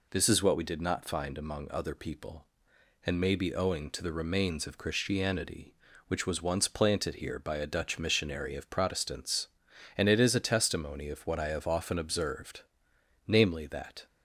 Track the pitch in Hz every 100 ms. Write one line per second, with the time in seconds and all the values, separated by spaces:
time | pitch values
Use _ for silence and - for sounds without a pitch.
0 | _ 95 104 98 95 85 82 82 85 -
1 | - 80 71 69 76 73 73 87 - -
2 | 82 73 - 76 _ _ _ _ _ _
3 | - 87 92 95 90 85 92 82 73 -
4 | 85 82 80 95 95 78 90 - - -
5 | - 98 95 92 85 - - _ - -
6 | _ 92 - 82 87 92 - - 107 101
7 | 85 76 69 - - 76 76 82 82 -
8 | 80 - 76 71 67 69 - - 95 -
9 | - - - - - _ _ - - -
10 | 101 107 123 117 - 113 - 87 73 71
11 | 73 73 - 80 76 76 80 82 - 87
12 | 80 87 78 - - - - _ _ _
13 | _ _ - 107 101 82 76 71 - -
14 | - _